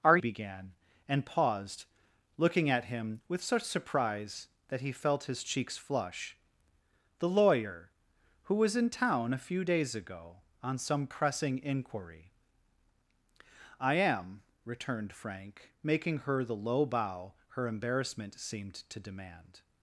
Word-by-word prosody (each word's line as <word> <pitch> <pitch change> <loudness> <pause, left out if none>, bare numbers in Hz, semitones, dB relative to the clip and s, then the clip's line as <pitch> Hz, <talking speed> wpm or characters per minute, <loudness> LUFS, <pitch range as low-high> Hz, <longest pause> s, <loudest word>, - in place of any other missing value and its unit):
"Are 160 +2 +11
began 95 - -5 0.3
and 140 -1 +2
paused, 100 -11 0 0.5
looking 170 0 +4
at 120 -2 +3
him 110 -2 -6
with 180 0 -2
such 240 -2 +2
surprise 105 - -2 0.2
that 130 -1 -4
he 135 -1 -2
felt 145 +2 +1
his 130 -3 -4
cheeks 130 -2 -2
flush - - -4 0.8
"the 170 - +2
lawyer 130 - +4 0.5
who 195 - 0
was 220 +2 +4
in 235 -1 +4
town 130 - +2
a 130 -1 -3
few 185 +5 -2
days 160 -8 +2
ago 90 -3 -11 0.2
on 130 +2 -2
some 145 +2 0
pressing 145 -1 0
inquiry?" 110 - -6 1.5
"I 130 +1 +4
am," 100 - +2 0.2
returned 120 -4 -5
Frank, 100 -2 -12
making 155 +1 +1
her 135 -2 +2
the 115 -2 -4
low 120 +7 +2
bow 95 -8 -3
her 125 -2 -2
embarrassment 120 -1 -3
seemed 100 -4 -7
to 110 - -11
demand. 95 -5 -14
125 Hz, 135 wpm, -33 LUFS, 100-150 Hz, 1.5 s, Are